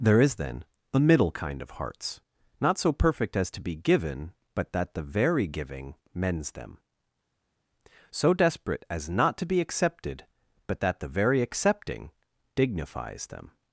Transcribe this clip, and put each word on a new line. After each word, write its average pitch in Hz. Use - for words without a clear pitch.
There 110
is 135
then 64
a 135
middle 143
kind 71
of -
hearts, -
not 165
so 165
perfect 147
as 95
to -
be 85
given 80
but -
that 87
the 80
very 110
giving 67
mends 90
them; 55
so 165
desperate 165
as 80
not 113
to 175
be 180
accepted -
but 95
that 92
the 73
very 110
accepting 120
dignifies 73
them. -